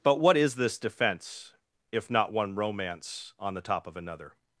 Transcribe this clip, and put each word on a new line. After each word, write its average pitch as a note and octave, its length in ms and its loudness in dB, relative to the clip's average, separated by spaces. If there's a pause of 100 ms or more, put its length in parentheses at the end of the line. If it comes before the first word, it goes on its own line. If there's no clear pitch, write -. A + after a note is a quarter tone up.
But C#3+ 160 4
what E3+ 180 6
is D3 180 4
this A#2+ 220 0
defense - 760 -4 (380)
if A2+ 180 -4
not A2+ 220 2
one G#2 240 -2
romance G2+ 840 -6
on G2 160 -6
the F#2 80 -6
top F2+ 240 -2
of E2+ 120 -14
another? E2 360 -12 (260)